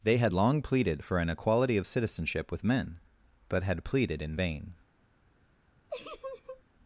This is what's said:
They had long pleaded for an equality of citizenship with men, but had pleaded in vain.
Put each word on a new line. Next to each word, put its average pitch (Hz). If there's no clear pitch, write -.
They 113
had 113
long 117
pleaded 92
for 90
an 82
equality 113
of 92
citizenship 87
with 82
men, 92
but 90
had 90
pleaded 80
in 78
vain. 85